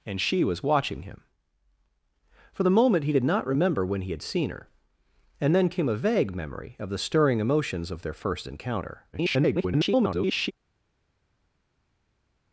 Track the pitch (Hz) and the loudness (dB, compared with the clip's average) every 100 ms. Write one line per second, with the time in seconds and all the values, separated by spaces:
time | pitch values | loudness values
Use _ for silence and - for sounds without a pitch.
0 | - 98 - 185 123 85 135 147 - 73 | -6 -4 -2 0 0 0 0 0 0 -10
1 | - - _ _ _ _ _ _ _ _ | -12 -16 _ _ _ _ _ _ _ _
2 | _ _ _ _ - - 185 196 254 180 | _ _ _ _ -18 0 4 6 6 4
3 | 143 139 127 202 - 139 185 127 92 98 | 2 2 2 0 0 2 2 2 0 -2
4 | 92 80 - 175 120 - - _ _ _ | -4 -8 -4 -2 -2 -6 -16 _ _ _
5 | _ _ _ _ 143 180 185 - 143 107 | _ _ _ _ 2 4 2 0 0 0
6 | 196 226 110 90 76 55 - - 95 98 | 0 0 0 -4 -6 -8 -12 -10 -6 -6
7 | - 160 147 117 107 151 - 87 85 85 | 0 2 4 2 2 0 0 -6 -6 -6
8 | 80 - 98 90 - 69 123 110 - - | -6 -4 -4 -4 -8 -10 -6 -4 -6 -14
9 | _ - 170 135 151 143 90 131 180 254 | _ -4 0 2 2 2 0 0 2 2
10 | 190 87 190 - - - _ _ _ _ | 2 0 -2 -2 -6 -8 _ _ _ _
11 | _ _ _ _ _ _ _ _ _ _ | _ _ _ _ _ _ _ _ _ _
12 | _ _ _ _ _ | _ _ _ _ _